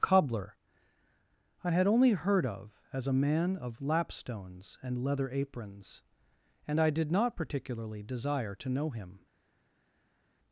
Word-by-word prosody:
Cobbler 115 - +4 1.1
I 175 - 0
had 185 +3 +4
only 240 +4 +7
heard 195 -2 +3
of 105 -3 -6 0.2
as 135 0 -4
a 135 - +2
man 155 +7 +3
of 125 -8 -8
lapstones 115 - -3
and 125 -1 -3
leather 135 -1 0
aprons, 120 -8 -6 0.7
and 150 +1 +1
I 160 0 +6
did 155 0 0
not 225 +7 +2
particularly 120 - -5
desire 125 -1 -3
to 130 - -7
know 140 +5 0
him. 100 -7 -10
135 Hz, 130 wpm, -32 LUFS, 115-160 Hz, 1.1 s, only